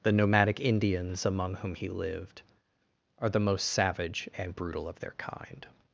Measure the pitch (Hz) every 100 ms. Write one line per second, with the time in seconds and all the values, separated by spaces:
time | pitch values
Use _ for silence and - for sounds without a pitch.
0 | 110 104 101 104 104 104 135 107 101 90
1 | 90 90 104 95 92 95 95 85 92 95
2 | 90 85 95 - _ _ _ _ _ _
3 | _ _ 113 107 101 98 - - 95 90
4 | 85 - - - 92 - 87 82 80 -
5 | - - - - - - - _ _